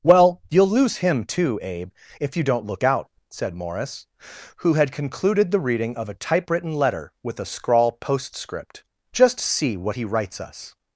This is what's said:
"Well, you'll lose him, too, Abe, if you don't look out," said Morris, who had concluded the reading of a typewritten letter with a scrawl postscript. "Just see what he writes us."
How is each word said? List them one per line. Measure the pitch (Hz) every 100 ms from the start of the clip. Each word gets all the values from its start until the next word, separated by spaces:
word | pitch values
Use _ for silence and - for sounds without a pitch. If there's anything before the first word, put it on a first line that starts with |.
"Well, | 151 180 180 175 -
you'll | 175 190
lose | 226 269 -
him, | 180 139
too, | 104 - 165 107
Abe, | 90 87 90 _ - -
if | 143 170
you |
don't | 135 120 104
look | 98
out," | 131 127 - _ _
said | - 101
Morris, | 87 87 90 131 - - _ - - - -
who | 170
had | 156 143
concluded | 143 143 - 190 202 185
the | 196
reading | 131 117 113 117
of | 104
a |
typewritten | 101 - 170 175 170 170
letter | 151 135 90 76 _
with | 120 113
a | 95
scrawl | - - 117 117
postscript. | - - 139 - - - 87 - - _ _ _
"Just | - 247 -
see | - - 139 95
what | 95
he | 123
writes | 107 113 101 -
us." | 85 - - _ _